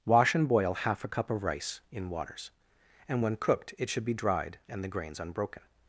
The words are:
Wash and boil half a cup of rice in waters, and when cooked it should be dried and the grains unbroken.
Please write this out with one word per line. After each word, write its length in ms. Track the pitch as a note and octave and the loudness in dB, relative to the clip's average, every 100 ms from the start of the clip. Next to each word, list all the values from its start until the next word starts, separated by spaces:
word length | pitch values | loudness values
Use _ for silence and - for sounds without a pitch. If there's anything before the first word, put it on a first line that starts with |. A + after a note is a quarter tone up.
Wash 280 | - A#2 B2+ | 8 8 8
and 140 | E3 D3+ | 4 4
boil 260 | A2+ F#2 | 4 4
half 300 | F#2 A2+ G#2+ | 0 -2 -2
a 40 | - | -4
cup 220 | - - | -4 -2
of 140 | A2 | -2
rice 380 | F#2+ D2 - - _ | -2 -4 -8 -10 _
in 180 | A2+ F#2 | -10 -6
waters, 420 | E2+ D2 - - _ _ _ _ _ - | -6 -8 -10 -16 _ _ _ _ _ -4
and 160 | B2+ | 0
when 140 | A2 A2 | 0 0
cooked 380 | - B2 - - | 2 0 -2 -8
it 120 | B2+ | -4
should 160 | - A2+ | -4 -2
be 80 | |
dried 440 | A2+ G#2+ F2+ D#2+ F2+ - | 0 2 0 -2 -12 -12
and 160 | A2 | -8
the 40 | F#2+ | -4
grains 320 | F#2 D#2 D2+ | -6 -6 -8
unbroken. 420 | E2+ F#2 G#2 - _ _ | -6 -4 -4 -6 _ _